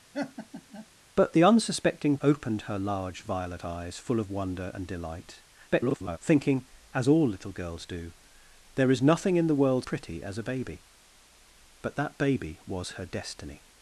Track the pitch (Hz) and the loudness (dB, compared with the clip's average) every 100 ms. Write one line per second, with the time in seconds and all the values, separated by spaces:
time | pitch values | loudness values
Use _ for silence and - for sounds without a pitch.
0 | _ 277 - - - - - 208 - _ | _ -8 -8 -10 -16 -18 -18 -20 -20 _
1 | _ - - 165 175 226 - 185 175 - | _ 0 4 6 8 6 4 -2 -2 0
2 | 147 143 143 147 123 107 - 101 101 98 | 0 2 2 2 -2 -4 -4 -4 -2 -4
3 | 92 90 - 95 90 87 90 85 87 - | -4 -8 -6 -4 -4 -8 -8 -8 -8 -10
4 | - 117 101 98 95 90 92 101 90 90 | -2 -2 0 -4 -4 -4 -6 -8 -8 -8
5 | 82 85 - - - - - 180 123 139 | -8 -10 -14 -20 -20 -20 -2 0 0 -2
6 | 95 85 - 151 147 131 - - - 135 | -6 -6 4 4 4 0 -2 -20 -6 0
7 | 120 160 139 92 101 90 87 85 - 90 | 4 6 4 0 -10 -8 -8 -8 -10 -10
8 | 85 - - - - - - - 131 127 | -10 -14 -20 -20 -20 -20 -8 2 4 6
9 | 135 165 202 175 165 143 135 127 127 - | 6 4 4 2 2 4 4 2 -2 -8
10 | - 82 - 98 113 131 117 78 _ _ | -8 -10 -8 -8 -6 -6 -8 -12 _ _
11 | _ _ _ _ _ _ - _ 120 - | _ _ _ _ _ _ -20 _ -8 -4
12 | 147 - 139 131 80 80 - 92 90 - | -6 -2 0 0 -4 -12 -8 -6 -6 -10
13 | 90 104 - - 73 71 - _ | -8 -8 -10 -12 -14 -16 -20 _